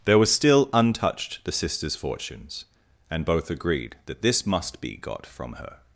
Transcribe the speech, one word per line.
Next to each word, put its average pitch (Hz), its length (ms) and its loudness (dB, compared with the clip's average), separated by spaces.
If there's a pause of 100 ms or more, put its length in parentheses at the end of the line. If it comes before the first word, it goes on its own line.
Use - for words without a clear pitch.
There 107 120 6
was 107 140 6
still 143 420 4
untouched 113 680 0
the - 80 -6
sister's - 440 -4
fortunes; - 680 -10 (440)
and 80 160 -4
both 82 260 0
agreed 76 460 -4 (100)
that - 140 -10
this 120 240 0
must 95 360 -2
be 53 160 -8
got - 300 -10
from 60 260 -12
her. - 240 -14 (180)